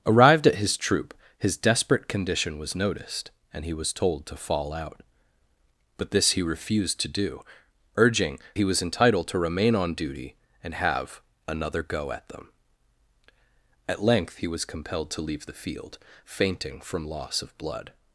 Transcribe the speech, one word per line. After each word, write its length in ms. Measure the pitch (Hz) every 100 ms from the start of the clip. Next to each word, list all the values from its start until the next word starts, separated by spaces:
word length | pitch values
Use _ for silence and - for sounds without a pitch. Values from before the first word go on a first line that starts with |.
Arrived 420 | - 113 131 156 147
at 80 |
his 220 | - 104 -
troop, 360 | - 87 - - _ _
his 200 | 101 -
desperate 500 | 110 117 - 127 -
condition 500 | 101 90 85 87 76
was 180 | 76
noticed 540 | 90 98 80 - - - _ _
and 120 | -
he 80 | 80
was 200 | 80 78
told 320 | - 95 73
to 100 | -
fall 380 | 78 - 76 73
out. 300 | 80 78 - - _ _ _ _ _ _ _ _ -
But 140 | 98
this 200 | 101 -
he 100 | -
refused 580 | 85 78 - 107 90 -
to 60 | 76
do, 360 | 101 98 - - - _ _ _ -
urging 420 | 120 107 85 67 - -
he 80 |
was 180 | 98 92
entitled 460 | 90 - 120 98 82
to 100 | 92
remain 380 | 85 87 113 110
on 180 | 87
duty 420 | 80 76 71 64 _ _ _
and 100 | 85
have 460 | 80 90 65 65 - _ _ -
'another 360 | 80 78 82
go 280 | 80 80 71
at 180 | 60 _
them.' 200 | - - _ _ _ _ _ _ _ _ _ _ _ _ _ -
At 140 | -
length 360 | 104 117 82 -
he 100 | 87
was 160 | 82
compelled 460 | - 82 76 87 78
to 100 | -
leave 240 | 78 73 -
the 60 |
field, 460 | - - 73 - - - -
fainting 560 | - - 98 90 71 67
from 260 | - 90 78
loss 360 | 76 67 -
of 140 | - -
blood. 340 | 78 55 - _ _